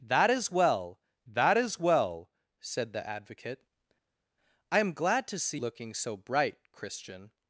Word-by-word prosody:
"That 125 - +5
is 250 -4 +1
well 135 - +2 0.3
that 120 - +4
is 235 -3 0
well," 90 - +1 0.3
said 110 -2 -5
the 110 - -6
Advocate. 105 -1 -10 1.0
"I 190 - +5
am 205 -4 +2
glad 175 - +1
to 200 - -6
see 150 -3 -2
looking 120 -5 -7
so 105 - -4
bright, 95 - -2
Christian." 95 +3 -12
120 Hz, 145 wpm, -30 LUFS, -, 1.0 s, That